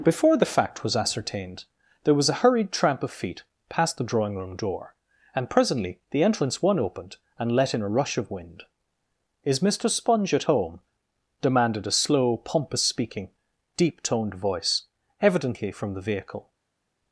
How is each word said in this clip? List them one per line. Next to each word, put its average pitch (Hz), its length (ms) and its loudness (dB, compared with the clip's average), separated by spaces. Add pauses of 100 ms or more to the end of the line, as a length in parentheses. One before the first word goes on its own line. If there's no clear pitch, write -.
Before 311 320 6
the 214 120 2
fact - 360 -2
was 110 120 -2
ascertained, 101 680 -6 (400)
there 151 100 6
was 143 120 4
a - 140 0
hurried 240 300 4
tramp 147 320 0
of 135 80 -8
feet - 320 -10 (260)
past - 280 0
the 127 60 -4
drawing 107 320 0
room 92 200 -8
door, 92 400 -6 (400)
and 127 140 -4
presently 123 500 0 (100)
the 139 140 0
entrance 175 380 0
one 185 180 2
opened 95 380 -6 (200)
and 117 140 -2
let 131 240 2
in 110 80 -2
a 101 60 -2
rush 123 280 -2
of 113 140 -6
wind. 85 320 -14 (800)
'Is 135 180 0
Mister - 280 0
Sponge 208 440 0
at 139 160 0
home?' 90 360 0 (580)
demanded 120 440 2
a 101 140 0
slow, 127 380 2
pompous - 460 -4
speaking, 104 480 -4 (440)
deep 165 260 0
toned 110 340 -2
voice, 92 480 -2 (380)
evidently 127 520 0
from 101 220 -6
the 95 60 -8
vehicle. 101 480 -6 (640)